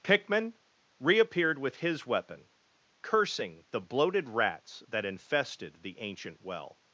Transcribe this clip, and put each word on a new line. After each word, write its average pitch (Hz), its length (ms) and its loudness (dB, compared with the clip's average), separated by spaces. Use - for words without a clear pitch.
Pickman 208 500 2
reappeared 175 600 4
with 135 180 -4
his 165 300 -2
weapon, 101 420 -2
cursing 104 680 -2
the 113 120 -4
bloated 147 500 0
rats 107 580 -2
that 107 180 -4
infested 95 760 -4
the 92 180 -12
ancient 95 400 -10
well. 87 400 -10